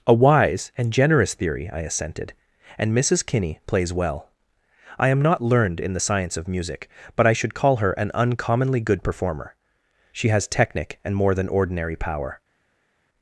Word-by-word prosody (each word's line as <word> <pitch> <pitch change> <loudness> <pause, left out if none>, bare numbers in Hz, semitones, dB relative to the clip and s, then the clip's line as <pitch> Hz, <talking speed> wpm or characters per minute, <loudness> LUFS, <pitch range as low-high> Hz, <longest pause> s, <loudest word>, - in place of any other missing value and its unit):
"A 120 - +9
wise 140 +5 +5
and 120 -2 -1
generous 140 +6 +4
theory," - - -4
I - - -7
assented. - - -6 0.5
"And 105 +1 0
Missus 140 +10 +3
Kinney 90 - -3
plays 90 -4 -1
well. 90 -2 -4 0.7
I 130 - +3
am 135 +1 +3
not 160 -1 +3
learned 115 -8 +2
in 95 - -4
the 90 - -4
science 95 -3 -1
of 80 - -8
music, 90 -3 -6 0.3
but 115 - +6
I 115 - +6
should 110 -1 -3
call 135 -2 +3
her 100 -4 +1
an 105 -1 -4
uncommonly 120 +2 +1
good 105 -5 -1
performer. 80 -8 -5 0.6
She 120 - -1
has 105 -3 +2
technic - - -1
and 100 -1 -3
more 100 -1 +2
than 95 0 -3
ordinary 85 -4 -2
power." - - -7
110 Hz, 175 wpm, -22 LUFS, 90-125 Hz, 0.7 s, A